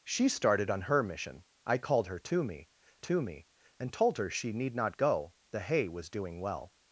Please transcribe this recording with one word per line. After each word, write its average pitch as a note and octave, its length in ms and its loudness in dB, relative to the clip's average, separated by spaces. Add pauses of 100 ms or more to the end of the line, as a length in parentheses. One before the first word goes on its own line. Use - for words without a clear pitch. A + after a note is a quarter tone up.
She - 260 2
started G#2 420 4
on G2 100 0
her C#3 220 2
mission; D#2+ 420 -8 (180)
I B2 140 2
called B2 300 2
her F#2 100 -6
to E3+ 260 0
me E2+ 260 -6 (260)
to F3 260 0
me, E2+ 260 -8 (320)
and B2+ 120 -4
told A3 260 2
her G2 120 -2
she - 220 -4
need A#2+ 240 -4
not A2 200 0
go, F#2 380 0 (160)
the G#2+ 100 -4
hay B2 280 0
was E2 200 -8
doing F2+ 320 -6
well. F#2 320 -4 (200)